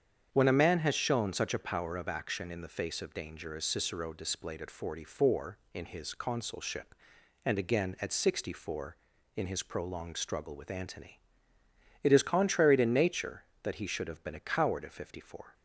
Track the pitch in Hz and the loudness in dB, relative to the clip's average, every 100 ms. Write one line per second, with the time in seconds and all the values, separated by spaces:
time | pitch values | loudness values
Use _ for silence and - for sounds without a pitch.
0 | _ _ _ 135 131 135 160 175 156 - | _ _ _ 4 6 6 6 4 2 0
1 | - 131 101 - 110 113 - 90 85 90 | 2 2 0 0 0 -2 -2 -4 -2 -4
2 | 85 80 - - 87 85 82 - 85 - | -4 -6 -6 -8 -6 -8 -8 -6 -6 -6
3 | 80 - 78 78 82 80 - - - 90 | -8 -10 -12 -10 -10 -6 -4 -2 -4 -4
4 | 82 80 82 - 82 80 78 - 92 80 | -6 -6 -6 -6 -6 -8 -10 -8 -8 -6
5 | 76 - 139 85 73 104 _ - 85 85 | -12 2 4 4 -2 -12 _ -10 -8 -10
6 | 73 - - 120 - - - - - - | -10 -8 -4 -4 -6 -8 -6 -8 -10 -20
7 | - - _ _ 143 101 87 113 95 90 | -20 -20 _ _ -2 0 2 0 0 -4
8 | 98 - - - - 85 - 76 71 - | -6 0 0 -2 -8 -8 -6 -6 -8 -12
9 | _ _ _ - 92 92 - 107 87 90 | _ _ _ -6 -4 -6 -6 -6 -4 -6
10 | 85 80 - 87 78 71 73 92 92 - | -8 -8 -4 -4 -6 -12 -8 -8 -8 -12
11 | - _ _ _ _ _ _ _ _ _ | -16 _ _ _ _ _ _ _ _ _
12 | 143 135 - 175 196 - 156 135 117 123 | 8 8 8 2 4 6 8 8 6 6
13 | 175 - - - _ _ 107 - 101 - | 4 0 -8 -10 _ _ -6 -4 -6 -4
14 | 82 78 - 80 - - 147 80 76 - | -6 -6 -10 -10 -4 0 2 0 -6 -12
15 | 76 78 - - - _ | -12 -12 -16 -16 -16 _